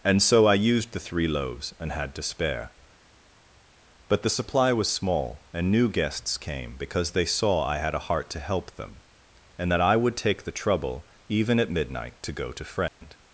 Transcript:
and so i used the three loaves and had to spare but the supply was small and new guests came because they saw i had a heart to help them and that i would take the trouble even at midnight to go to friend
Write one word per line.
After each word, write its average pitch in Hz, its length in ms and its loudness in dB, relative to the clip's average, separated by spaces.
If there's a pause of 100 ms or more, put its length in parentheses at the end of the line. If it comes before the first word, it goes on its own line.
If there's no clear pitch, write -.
and 98 180 4
so 113 260 8
i 101 80 8
used 110 380 2
the 98 60 -6
three 85 280 0
loaves 69 520 -4
and 78 120 -6
had 73 240 -8
to 76 80 -8
spare 64 480 -4 (1400)
but 104 140 2
the 117 80 0
supply 127 420 0
was 110 160 2
small 78 640 -2
and 87 180 0
new 117 200 4
guests - 480 -2
came 64 400 -10
because 82 320 -4
they 87 160 0
saw 90 400 0
i 73 120 -2
had 80 160 -2
a 71 120 -6
heart 78 240 -4
to - 100 -8
help 90 360 -4
them 50 200 -14 (640)
and 87 120 -2
that 87 120 4
i 95 140 4
would 117 200 2
take - 280 -2
the 82 80 -8
trouble 71 540 -2 (220)
even 110 320 2
at 117 100 0
midnight 64 520 -4
to 82 100 -8
go 69 180 -6
to - 140 -12
friend - 500 -6 (200)